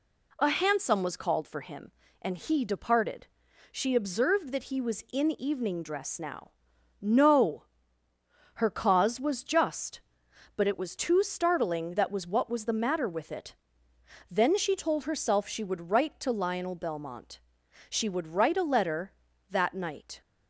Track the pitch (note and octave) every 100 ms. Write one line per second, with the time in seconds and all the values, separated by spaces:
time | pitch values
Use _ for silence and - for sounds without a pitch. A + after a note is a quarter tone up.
0 | _ _ _ - D4 D4 F#4+ G4+ - G3+
1 | F3+ - F#3 D#3 D#3 D3+ - C#3+ - _
2 | _ _ G3 F3 - D#4 G3+ G3 - A#3
3 | F#3 - - _ _ _ - - C4+ B3
4 | G3 F3+ C#4 G4+ D4 C4 - C4 A#3+ G#3+
5 | - C4 D#4 - C4+ C#4 A3+ F3 D#3+ D3
6 | C#3 - D3+ - - _ _ _ _ _
7 | G3+ A#3 D4+ C#4+ F#3+ C#3+ _ _ _ _
8 | _ _ _ _ _ - A3 - A3 F#3
9 | G#3 A#3+ C#4+ C4 - E4 G3+ - - -
10 | _ _ _ _ - - G3 G3+ F#3 -
11 | - F4+ G4+ - E4+ F4 G3+ E3+ E3 F3+
12 | - G3 E3+ G#3+ - A#3 G#3+ A3 A#3 D#4+
13 | A#3 E3 D#3 D3+ - _ _ _ _ _
14 | _ - - F3+ B3 G4 - F#4+ E4 D4+
15 | C#4 D4+ - G3+ G3+ - G3+ F3+ E3+ G#3+
16 | D4+ _ C4+ A3 F3+ F3+ F3+ F3 E3+ D3+
17 | C#3+ A#2+ - - _ _ _ - - -
18 | A3 F3+ D#3+ E3+ A#3+ F#4 E4 B3+ F3 D#3
19 | F#3+ _ _ _ _ F#3+ F3 F#3+ E3+ C#3
20 | - - _ _